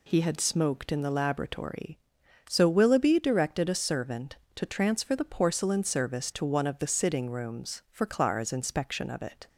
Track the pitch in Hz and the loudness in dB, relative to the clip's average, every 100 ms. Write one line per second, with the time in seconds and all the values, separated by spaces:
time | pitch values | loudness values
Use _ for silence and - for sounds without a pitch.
0 | - 165 165 151 - 165 156 135 - 147 | 2 2 2 0 0 2 0 -2 -4 -2
1 | 143 143 143 143 - - - - - 156 | 0 0 0 -2 -6 -8 -8 -10 -12 -16
2 | _ _ _ _ - - 175 175 226 262 | _ _ _ _ -4 4 4 6 6 6
3 | 294 330 285 214 151 - 170 185 - 139 | 6 4 4 2 2 0 -2 -2 -2 -2
4 | 127 117 135 - _ - 180 - 202 220 | -2 -6 -8 -14 _ -10 -6 0 0 0
5 | - 269 302 - 175 - 190 196 196 147 | -2 -4 -4 0 0 2 0 0 0 -2
6 | 123 123 - - 147 143 143 139 147 - | -2 -2 -6 -4 0 0 0 -2 -2 0
7 | 180 143 123 123 117 117 127 - _ - | 0 0 -4 -6 -6 -8 -10 -12 _ -6
8 | 214 - 127 107 113 131 - - 135 - | -4 0 0 2 -2 -4 -2 -4 -4 -6
9 | - 123 - - - | -6 -6 -10 -12 -20